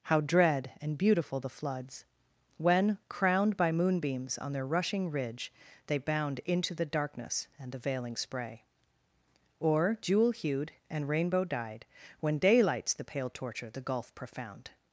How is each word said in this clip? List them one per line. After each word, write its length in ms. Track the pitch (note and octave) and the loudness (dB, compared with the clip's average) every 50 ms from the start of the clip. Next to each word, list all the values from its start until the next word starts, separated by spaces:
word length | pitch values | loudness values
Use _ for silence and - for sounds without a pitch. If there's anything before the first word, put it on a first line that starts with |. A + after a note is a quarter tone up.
| _ | _
How 160 | - D#3+ D3+ | 2 2 2
dread 520 | D3+ C#3+ E3+ F3+ F3 D#3+ D3 C3+ B2+ - - - | 2 4 4 6 6 6 4 0 -4 -8 -12 -8
and 160 | D3+ D3+ D3+ | -6 -6 -2
beautiful 420 | C#3 F3+ G#3+ G#3+ F3 D3+ - - C3+ | 2 4 4 4 4 2 -4 -6 -6
the 100 | B2+ C3 | -6 -8
floods, 560 | - - - C#3+ C3 C3 B2+ C3 - - - _ _ _ _ _ _ _ _ _ _ | -10 -6 -6 -6 -6 -6 -8 -12 -14 -18 -20 _ _ _ _ _ _ _ _ _ _
when, 400 | - D#3 F3 F3 F#3 G3 G#3+ G#3 - _ | 0 4 4 6 6 4 2 0 -2 _
crowned 480 | _ - - F#3+ F#3 F3+ F#3+ G3+ G#3+ G3+ | _ -6 0 0 2 2 2 2 0 2
By 160 | - F3+ E3 | 2 2 2
moonbeams 680 | E3 E3 F3 F#3 F#3 F3 D#3 C#3+ C3 B2+ C3 C3 - | 2 2 2 2 2 0 0 -2 -4 -4 -6 -6 -8
on 140 | - - C#3+ | -6 -6 -6
their 140 | C#3+ C#3 C3 | -4 -4 -4
rushing 440 | C3 D#3 F3 F3 - - G3 F#3 F3 | -2 -2 -2 -2 -2 -4 -2 -4 -2
ridge, 440 | D3 C#3+ B2+ A#2 A#2 A#2+ - - _ _ - - - _ _ | -2 -4 -4 -4 -6 -8 -12 -12 _ _ -20 -20 -20 _ _
they 100 | - D3+ | -4 -4
bound 420 | C#3 C#3 - D3+ D3+ D3+ C#3+ C#3 - - | -2 0 -2 -2 0 -2 -2 -4 -4 -2
Into 300 | - F3 F3+ F3+ - F3 | -2 0 0 0 -4 -4
the 100 | D#3 E3 | -4 -4
darkness 640 | D3 - D#3 D3 D3 - - A#2 - - - - _ _ - | -2 0 -2 -2 -2 -6 -10 -8 -6 -6 -8 -8 _ _ -12
and 120 | C#3 B2+ | -10 -10
the 60 | B2+ B2+ | -10 -4
veiling 380 | - C#3+ C3 B2+ B2 A#2+ A#2 | -4 -4 -2 -2 -4 -6 -6
spray; 460 | - - _ - B2+ A#2+ A2+ A#2 - _ _ _ _ _ _ _ _ _ _ _ _ _ _ _ _ _ _ _ _ | -8 -8 _ -6 -6 -6 -6 -10 -16 _ _ _ _ _ _ _ _ _ _ _ _ _ _ _ _ _ _ _ _
Or, 380 | D#3 D#3+ D3+ D#3 E3 G3+ A3+ G#3+ | 2 2 4 4 4 2 0 -2
jewel 300 | - - F#3+ G#3 A3+ A#3+ | 0 2 4 6 6 4
hued 420 | A3+ - - D3+ C#3 C3+ D3 D#3+ - _ _ _ | 2 0 -2 -2 0 -2 -2 -6 -8 _ _ _
and 180 | E3 D3+ C#3+ C#3 | -4 -4 -2 0
rainbow 360 | D3+ D#3+ E3+ F3+ F3 F#3 F#3 | 0 0 2 2 2 0 0
dyed, 400 | F3 C#3+ A#2+ A#2 A2 A2 A2+ - _ _ - - - - _ | 0 -4 -4 -4 -6 -10 -14 -16 _ _ -20 -20 -20 -10 _
when 180 | - D3+ D3+ D3 | 0 0 2 4
day 240 | F3+ F#3+ A3+ B3 A3 | 6 6 8 8 6
Lights 300 | E3 B2+ A#2 - - - | 4 2 0 -2 -4 -6
the 120 | - C3+ | -6 -6
pale 240 | - - C#3+ C3 B2+ | -6 -4 -4 -4 -4
torture 420 | _ - C3+ B2 G#2+ - B2 A2+ | _ -6 -8 -8 -8 -8 -12 -10
the 100 | A2+ C3+ | -10 -8
gulf 340 | B2+ - C3 B2 A2+ - _ | -4 -2 -4 -4 -4 -8 _
profound! 560 | - C3 - - - A#2+ G#2+ G2 A2 A2+ - _ _ _ _ | -14 -14 -10 -10 -10 -10 -10 -12 -16 -18 -20 _ _ _ _